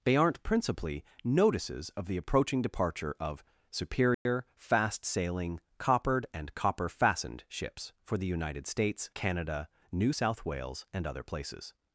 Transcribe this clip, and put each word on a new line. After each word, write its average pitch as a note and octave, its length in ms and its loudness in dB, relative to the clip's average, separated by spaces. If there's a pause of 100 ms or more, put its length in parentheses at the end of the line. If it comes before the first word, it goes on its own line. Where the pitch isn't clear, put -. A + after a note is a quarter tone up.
They B2+ 120 4
aren't D#3+ 260 4
principally E2 640 0 (200)
notices A#2+ 680 2
of F2+ 160 -8
the F#2+ 100 0
approaching C3+ 440 2
departure E2+ 580 -2
of D2+ 240 -6 (260)
"superior, B2 760 0 (100)
fast A2 480 0
sailing, F2 560 -2 (180)
coppered C3 540 2
and D2+ 220 -8
copper F#2 340 0
fastened F2 600 0
ships," - 440 -8 (100)
for - 140 -2
the F#2+ 100 -2
United E2 400 -2
States, - 480 -2
Canada, D#2+ 540 -2 (240)
New G#2 200 2
South A#2 360 0
Wales, C2 480 -6
and F2+ 140 -4
other C2 180 -6
places. - 500 -8 (220)